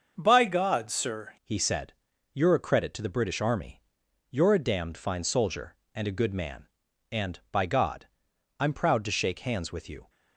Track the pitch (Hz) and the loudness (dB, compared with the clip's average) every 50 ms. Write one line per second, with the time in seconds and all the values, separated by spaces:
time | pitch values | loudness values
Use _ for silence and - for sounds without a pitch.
0 | _ _ _ - 151 202 240 247 247 196 175 175 190 196 165 123 113 110 - - | _ _ _ 0 6 6 8 8 6 4 2 0 2 2 0 0 0 -4 -6 -4
1 | - 131 110 110 107 - - _ _ _ 110 98 - - 98 76 67 - _ _ | -4 -4 -6 -6 -10 -14 -20 _ _ _ -4 -2 0 -2 -2 -2 -4 -10 _ _
2 | _ _ _ _ _ _ _ 135 151 180 175 120 - - 143 117 85 85 - - | _ _ _ _ _ _ _ 0 4 4 4 2 2 2 2 2 2 0 -6 -6
3 | 107 98 90 123 113 95 - - 107 113 120 98 67 64 - _ _ _ _ _ | -8 -4 -2 -2 -2 -2 -2 -2 0 0 0 -2 -4 -8 -16 _ _ _ _ _
4 | _ _ _ _ _ _ - 123 165 202 214 185 123 120 104 90 82 85 80 - | _ _ _ _ _ _ 0 2 4 4 4 4 2 0 0 0 -2 -4 -6 -6
5 | - - 92 90 85 - - 131 113 92 - - 58 - _ _ _ _ _ 110 | -4 -4 -2 -2 -2 0 0 2 0 0 -2 -6 -10 -12 _ _ _ _ _ -4
6 | 107 104 95 104 117 107 98 92 85 71 65 58 - _ _ _ _ _ _ _ | -4 -4 0 0 0 0 0 -4 -4 -6 -8 -14 -18 _ _ _ _ _ _ _
7 | _ _ 117 110 101 92 87 - _ _ - 101 95 87 131 131 107 76 69 65 | _ _ -4 -4 -4 -4 -6 -10 _ _ 0 0 0 2 2 0 0 0 -2 -10
8 | - _ _ _ _ _ _ _ _ _ _ _ 143 147 - - - 165 139 113 | -16 _ _ _ _ _ _ _ _ _ _ _ -2 -2 -2 0 2 2 2 2
9 | 101 107 101 - - 95 90 - - 127 117 98 85 - - 82 - - 76 67 | 0 -2 -2 -2 -2 -2 -4 -4 -6 -4 -4 -4 -4 -4 -8 -10 -8 -10 -12 -14
10 | 67 _ _ _ _ _ _ | -14 _ _ _ _ _ _